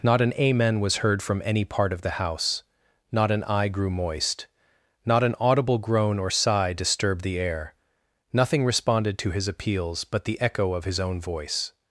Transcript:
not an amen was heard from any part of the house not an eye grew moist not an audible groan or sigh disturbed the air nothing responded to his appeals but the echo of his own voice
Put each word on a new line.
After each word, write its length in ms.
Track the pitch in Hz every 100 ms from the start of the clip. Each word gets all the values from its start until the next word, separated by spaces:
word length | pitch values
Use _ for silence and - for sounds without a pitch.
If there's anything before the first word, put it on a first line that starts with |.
not 180 | 120 120
an 120 | 120
amen 460 | - 139 123 117 110
was 180 | 101 -
heard 240 | 110 101
from 220 | - 98
any 180 | - 107
part 300 | 101 - 101
of 80 | 90
the 160 | 90 -
house 460 | 87 80 - - _ _ _ _ _
not 180 | 113 107
an 140 | 107
eye 240 | - 101 101
grew 240 | 98 98
moist 560 | 92 87 78 - - - _ _ _ _ _
not 180 | 113 117
an 120 | 120 110
audible 380 | 123 139 127 120
groan 400 | 107 113 107 101
or 140 | 92
sigh 420 | - 120 104 92
disturbed 480 | 90 90 - 101 90
the 160 | 95 90
air 380 | 90 80 78 _ _ _ _ _ _
nothing 320 | 120 127 151
responded 540 | 127 - - 113 107 98
to 100 | 101
his 180 | 92 95
appeals 560 | - - 98 85 85
but 220 | - 107
the 160 | - 110
echo 320 | 120 - 95
of 120 | 90
his 140 | 95 90
own 220 | 92 90
voice 520 | 85 82 76 - - _ _